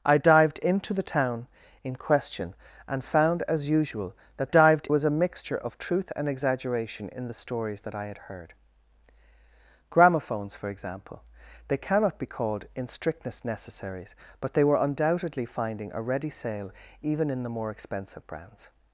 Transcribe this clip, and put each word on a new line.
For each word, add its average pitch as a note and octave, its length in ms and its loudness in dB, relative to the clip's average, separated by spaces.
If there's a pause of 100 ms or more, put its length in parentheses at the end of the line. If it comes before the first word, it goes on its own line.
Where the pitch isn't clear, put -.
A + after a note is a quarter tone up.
I D3 140 6
dived D#3 420 8
into F#3+ 360 0
the F#3+ 80 -2
town A#2+ 440 -2 (360)
in C3 120 -6
question A2 600 0 (320)
and C3+ 160 -4
found, D#3+ 400 2
as D3 260 -2
usual, C#3+ 460 0 (220)
that C3+ 120 -4
dived D#3 440 6
was D3 140 4
a D3+ 160 2
mixture - 380 -2
of - 200 -8
truth - 380 -2
and D3 120 -4
exaggeration B2+ 800 -2
in B2 180 -8
the A#2+ 80 -8
stories A2 480 -4
that G#2+ 140 -8
I G#2 100 -6
had G#2 120 -10 (120)
heard. F2+ 240 -14 (1400)
Gramophones, D3 680 4
for G#2 140 -6
example: F#2+ 540 -10 (420)
they C#3 120 -2
cannot G3+ 420 0
be C3 80 -4
called G#2+ 380 -4 (100)
in B2+ 100 -4
strictness - 580 -4
necessaries, F#2+ 680 -4 (260)
but - 140 -6
they D3+ 100 4
were C#3+ 200 4
undoubtedly D3 600 -2
finding A2 480 -6
a A2 80 -6
ready C3+ 280 -4
sale, G#2 400 -4 (320)
even D3+ 300 -2
in B2+ 100 -4
the A#2+ 80 -6
more A2 220 -4
expensive - 560 -8
brands. D#2+ 420 -12 (240)